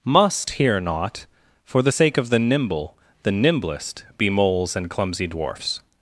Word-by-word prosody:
Must 185 Hz, +9 st, +4 dB
here 125 Hz, -10 st, +2 dB
not, 85 Hz, -2 st, -5 dB, 0.4 s
for 130 Hz, -1 st, +1 dB
the 140 Hz, +1 st, +3 dB
sake 155 Hz, 0 st, +3 dB
of 125 Hz, -4 st, 0 dB
the 120 Hz, -, +5 dB
nimble, 115 Hz, -, -1 dB, 0.3 s
the 105 Hz, -, +1 dB
nimblest, 130 Hz, -, 0 dB
be 105 Hz, -, +2 dB
moles 95 Hz, -3 st, +1 dB
and 90 Hz, -2 st, -4 dB
clumsy 90 Hz, -1 st, -3 dB
dwarfs? 80 Hz, -2 st, -5 dB
105 Hz, 160 wpm, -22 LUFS, 90-135 Hz, 0.4 s, the